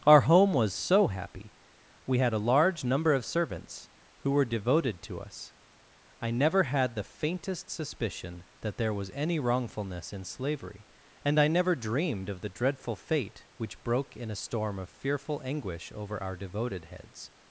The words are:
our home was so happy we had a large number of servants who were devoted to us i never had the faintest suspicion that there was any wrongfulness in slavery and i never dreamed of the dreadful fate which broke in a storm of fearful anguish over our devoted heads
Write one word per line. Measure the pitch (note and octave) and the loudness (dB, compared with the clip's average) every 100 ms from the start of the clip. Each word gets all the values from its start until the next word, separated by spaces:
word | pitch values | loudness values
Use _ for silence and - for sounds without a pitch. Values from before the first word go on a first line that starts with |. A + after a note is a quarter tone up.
| - | 10
our | D3+ | 8
home | A2+ F3 G3 | 10 6 6
was | D#3 G#2+ | 4 2
so | - - F#3+ D#3+ | 0 2 4 4
happy | F#2+ F2+ F#2 G#2 - - - - - - | 0 -8 -12 -14 -18 -20 -20 -20 -14 0
we | B2+ | 2
had | B2 | 2
a | G#2+ A2 | 2 4
large | C3+ F3 E3+ | 4 4 2
number | B2 C3+ D#3+ | 0 2 2
of | C#3 | 2
servants | - E3+ D3+ F2 - - - - - - | 0 -2 -2 -4 -10 -16 -18 -20 -20 -6
who | C#3 | 0
were | C#3+ | 2
devoted | B2+ A2+ G#2+ D3+ C#3+ F2+ | 2 0 2 2 2 -6
to | - F2+ | -8 -8
us | G2 - - - - _ _ - - - | -8 -14 -16 -20 -20 _ _ -20 -20 -6
i | A#2 | -2
never | A#2 D3 F#3 | 2 2 2
had | C3+ C#3 B2+ | 2 2 0
the | A2+ | -2
faintest | - - D#3 F3+ - F#3 - | -8 -4 -4 -2 -6 -8 -8
suspicion | - D3+ - G#2+ - F2 F2 - - | -8 -8 -4 -4 -4 -10 -12 -14 -8
that | G#2+ G2+ | -6 -2
there | A2 | -2
was | G#2 F#2+ | -2 -4
any | C3+ D#3 E3 | -4 -2 0
wrongfulness | B2 B2 A#2 - G2 F2+ - | 0 0 -2 -6 -6 -6 -8
in | G2 | -10
slavery | F#2+ - C3+ D3+ - - - - - - | -8 -6 -4 -4 -6 -12 -18 -20 -20 -4
and | C#3+ D3+ | 0 4
i | D3+ | 4
never | E3 F3 | 4 2
dreamed | D3+ A2 B2 F3 G#2 F#2+ | 0 0 0 0 -2 -4
of | F#2 | -6
the | G#2 | -8
dreadful | - B2+ C#3+ - | -2 -2 0 -6
fate | G#2 - D#3 G2 - - - | -6 -2 -2 -2 -12 -20 -8
which | A2 - | -8 -6
broke | - B2 C3+ - | -2 -2 -2 -8
in | A2+ | -8
a | |
storm | G#2 - A2+ G#2+ G2 | -6 -4 -2 -2 -4
of | F#2 | -8
fearful | - C3+ C#3+ - D3 | -6 -4 -4 -4 -6
anguish | C3 D3 G#2 E2+ - | -4 -4 -4 -6 -8
over | - G#2 G#2 | -8 -6 -6
our | F#2+ | -6
devoted | F#2 F#2+ G2+ A#2+ F#2+ | -6 -6 -4 -4 -4
heads | E2 - - - - - - | -8 -16 -16 -16 -18 -20 -20